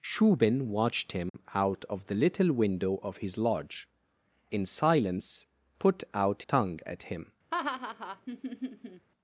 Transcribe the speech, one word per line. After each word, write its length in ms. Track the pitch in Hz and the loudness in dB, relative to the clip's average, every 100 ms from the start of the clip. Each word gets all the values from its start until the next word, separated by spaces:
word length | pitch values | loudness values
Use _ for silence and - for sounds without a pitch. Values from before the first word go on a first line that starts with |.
Shubin 640 | - - 220 156 107 131 | -4 4 6 8 6 4
watched 460 | 127 104 113 - - | 0 2 2 0 -4
him 280 | 95 87 - - | -4 -4 -8 -6
out 320 | 101 98 95 | 0 0 0
of 220 | - 98 - | -6 -8 -4
the 80 | |
little 360 | 104 160 - 180 | 2 2 4 2
window 480 | 127 107 92 95 98 | 4 2 2 0 -2
of 140 | 101 92 | -6 -6
his 200 | 98 90 | -6 0
lodge, 500 | 113 87 - - - _ _ _ _ _ _ | 0 0 -4 -14 -16 _ _ _ _ _ _
in 200 | 104 95 | -4 -2
silence 800 | - 156 160 98 92 - - - _ _ _ | 2 4 4 2 -2 -6 -14 -16 _ _ _
put 240 | 196 185 - | 2 2 -6
out 300 | 104 98 101 | 0 0 0
tongue 380 | - 139 98 80 - | 0 0 0 -4 -10
at 160 | 90 | -12
him. 300 | - 85 - _ _ 339 285 254 240 220 190 196 - 240 254 233 247 208 208 180 _ _ | -8 -10 -10 _ _ -4 -4 -6 -10 -12 -14 -12 -12 -10 -10 -8 -10 -10 -16 -18 _ _